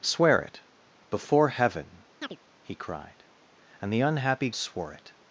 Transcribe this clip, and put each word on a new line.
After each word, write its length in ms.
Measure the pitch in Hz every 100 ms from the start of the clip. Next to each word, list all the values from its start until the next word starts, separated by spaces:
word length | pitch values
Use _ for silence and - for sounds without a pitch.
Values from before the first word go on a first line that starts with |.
"Swear 400 | - - 170 107
it, 200 | 73 - _ _ _ _ _
before 380 | 104 - 147 147
Heaven!" 560 | 127 120 80 71 - _ _ 285 165 _ _
he 140 | -
cried. 500 | 92 - 80 76 - _ _ _ _ _ -
And 120 | 101
the 80 | 110
unhappy 500 | 139 156 131 131 131
swore 400 | - - 98 78
it! 220 | - - _ _